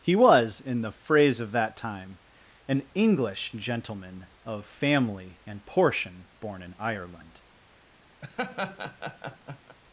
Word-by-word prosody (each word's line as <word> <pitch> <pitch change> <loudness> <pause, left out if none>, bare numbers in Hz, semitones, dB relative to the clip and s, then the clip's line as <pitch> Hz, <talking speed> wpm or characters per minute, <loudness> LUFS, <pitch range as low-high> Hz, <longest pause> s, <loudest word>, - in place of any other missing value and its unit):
He 175 - +3
was, 120 - +7
in 125 -3 -4
the 110 -2 -6
phrase 145 -3 +4
of 115 -3 -7
that 110 +1 -1
time, 95 -4 -10 0.5
an 135 +1 0
English 195 - +1
gentleman 105 -5 -8 0.2
of 105 -2 -9
family 105 - -1
and 105 -1 -15
portion 90 0 +1
born 100 -4 -11
in 90 0 -16
Ireland. 90 -7 -8
110 Hz, 110 wpm, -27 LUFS, 95-125 Hz, 0.5 s, was